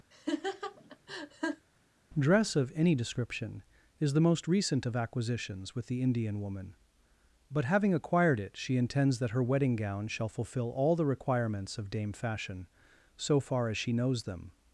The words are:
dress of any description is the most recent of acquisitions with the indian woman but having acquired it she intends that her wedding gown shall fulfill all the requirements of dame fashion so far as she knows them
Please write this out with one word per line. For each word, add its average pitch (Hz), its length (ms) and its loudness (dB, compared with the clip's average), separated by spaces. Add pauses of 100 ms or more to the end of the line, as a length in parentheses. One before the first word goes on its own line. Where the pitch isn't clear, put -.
(2250)
dress 180 380 4
of 135 180 0
any 165 180 4
description 113 680 -4 (380)
is 143 100 0
the 151 80 4
most 165 300 2
recent 165 360 0
of 120 120 -2
acquisitions 113 800 -4
with 120 100 -6
the 123 160 -4
indian 113 380 0
woman 95 340 -8 (800)
but 139 140 0
having 196 280 4
acquired 165 460 4
it 95 160 -8
she 127 220 0
intends 131 420 4
that 123 100 -2
her 127 140 0
wedding 131 320 2
gown 104 320 -2
shall 110 200 -4
fulfill 120 440 -4
all 139 240 2
the 160 100 0
requirements 117 720 0
of 101 140 -8
dame 104 200 -2
fashion 101 540 -6 (500)
so 147 240 2
far 123 280 -2
as 107 100 -2
she - 140 -2
knows 120 320 0
them 87 260 -10 (240)